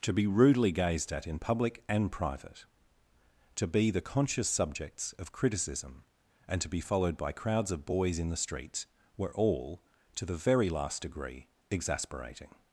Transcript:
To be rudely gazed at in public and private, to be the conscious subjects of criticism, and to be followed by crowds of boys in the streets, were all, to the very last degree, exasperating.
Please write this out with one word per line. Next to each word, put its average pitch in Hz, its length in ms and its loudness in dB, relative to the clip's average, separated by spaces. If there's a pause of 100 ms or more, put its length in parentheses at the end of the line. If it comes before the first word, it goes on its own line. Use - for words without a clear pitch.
To 101 120 0
be 104 120 4
rudely 117 460 6
gazed 85 400 0
at 71 160 -6
in 80 100 -4
public 117 520 -2
and 104 220 2
private, 69 540 -6 (920)
to 98 100 0
be 107 240 4
the 92 100 2
conscious 135 460 0
subjects - 680 -4
of - 200 -12
criticism, 71 720 -2 (420)
and 90 140 -2
to 82 80 -6
be 87 100 -2
followed 90 380 2
by 71 160 -4
crowds 110 400 0
of 76 120 -6
boys 90 320 2
in 82 120 -2
the 82 80 -2
streets, - 500 -8 (300)
were 98 180 -4
all, 85 480 0 (320)
to - 100 -6
the 87 100 -2
very 120 340 2
last 73 340 -4
degree, 65 460 -10 (200)
exasperating. 71 840 -6 (180)